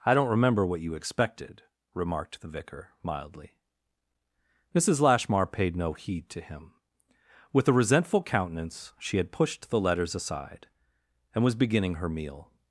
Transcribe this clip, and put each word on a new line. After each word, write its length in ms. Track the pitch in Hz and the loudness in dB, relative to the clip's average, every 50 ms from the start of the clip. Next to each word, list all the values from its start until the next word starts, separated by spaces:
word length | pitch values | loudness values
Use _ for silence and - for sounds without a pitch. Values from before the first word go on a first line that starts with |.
| - | 2
"I 80 | 123 127 | 4 4
don't 140 | 139 139 120 | 4 4 2
remember 360 | 107 113 120 127 117 104 95 | 4 4 4 4 4 4 2
what 160 | 90 90 82 | 0 0 -4
you 140 | 82 82 80 | -4 -6 -6
expected," 680 | 78 - - - - 117 110 _ - 69 - - - _ _ _ _ _ _ _ | -6 -8 -6 0 0 0 0 _ -14 -18 -18 -18 -20 _ _ _ _ _ _ _
remarked 480 | 90 90 85 85 76 76 _ - - | -4 -2 -2 -2 -4 -6 _ -14 -16
the 60 | - | -14
vicar, 460 | 80 78 78 - - - 69 - _ _ _ - | -10 -10 -10 -12 -12 -16 -16 -16 _ _ _ -8
mildly. 560 | 85 76 71 69 73 - 76 76 - _ _ _ _ _ _ _ _ _ _ _ _ _ _ _ _ _ _ _ _ _ _ _ _ _ | -6 -6 -6 -8 -12 -18 -20 -20 -20 _ _ _ _ _ _ _ _ _ _ _ _ _ _ _ _ _ _ _ _ _ _ _ _ _
Missus 260 | 175 - - 160 139 | 0 2 2 2 4
Lashmar 460 | 151 139 123 117 - - 104 98 95 | 4 4 4 4 2 0 0 0 0
paid 300 | - - - 98 90 85 | 0 0 0 0 0 0
no 180 | 90 85 82 76 | -2 -2 -2 -4
heed 340 | - - - 92 80 - _ | -6 -8 -8 -8 -8 -8 _
to 120 | - 87 | -14 -14
him. 320 | 80 - 90 78 80 80 _ _ _ _ _ _ _ _ _ _ _ _ _ - _ _ - | -12 -12 -16 -16 -16 -20 _ _ _ _ _ _ _ _ _ _ _ _ _ -20 _ _ 0
With 140 | 135 127 | 2 4
a 60 | - 127 | 6 4
resentful 500 | 127 120 104 131 165 170 - - 202 - | 4 6 6 4 4 4 2 0 0 0
countenance, 680 | - - 104 92 87 82 82 82 80 - - - - _ | 2 0 0 0 0 -4 -6 -6 -6 -8 -12 -18 -18 _
she 200 | _ - - - | _ -8 -2 -2
had 160 | 98 87 - - | -2 -2 -2 0
pushed 360 | - 160 - - - - _ | 0 0 0 0 -12 -8 _
the 120 | - 110 | -2 0
letters 340 | 95 90 87 87 87 82 - | 2 2 2 2 0 -2 -4
aside, 520 | 90 - - 78 71 71 - - - - _ _ _ _ _ _ _ _ _ _ _ _ _ _ | -8 -6 -6 -8 -8 -8 -12 -16 -20 -20 _ _ _ _ _ _ _ _ _ _ _ _ _ _
and 80 | 113 117 | 2 2
was 120 | 127 117 | 2 2
beginning 400 | 113 131 113 110 110 95 92 85 | 2 0 2 2 0 0 0 -2
her 140 | 80 92 82 | -4 -4 -6
meal. 420 | 80 80 76 71 69 73 - _ _ _ _ _ | -4 -6 -8 -8 -10 -14 -18 _ _ _ _ _